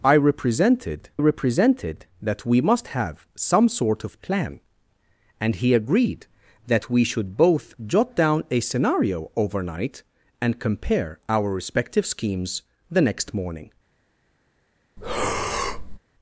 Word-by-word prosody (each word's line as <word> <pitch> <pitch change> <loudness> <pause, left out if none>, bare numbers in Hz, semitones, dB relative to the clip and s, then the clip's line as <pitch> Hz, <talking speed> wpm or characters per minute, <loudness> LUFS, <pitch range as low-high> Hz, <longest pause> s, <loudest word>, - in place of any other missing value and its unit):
I 135 +2 +8
represented 145 - +2
represented 150 - +2 0.2
that 105 0 -4
we 120 +1 +4
must 235 - +2
have - - -5
some 235 - +4
sort 110 - -1
of - - -10
plan, 195 -3 -3 0.8
and 110 +1 0
he 125 0 +3
agreed 170 - +2 0.4
that 115 -3 +1
we 120 -1 +4
should 110 -5 -2
both 165 +1 +4
jot 230 - +2
down 155 -3 +3
a 125 - +2
scenario 90 -7 0
overnight 100 -6 -3 0.4
and 120 -1 -1
compare 100 -7 -2
our 105 -2 +1
respective 120 - -1
schemes 95 -4 -3 0.3
the - - +3
next - - 0
morning. 85 -6 -7
120 Hz, 115 wpm, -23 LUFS, 105-155 Hz, 0.8 s, I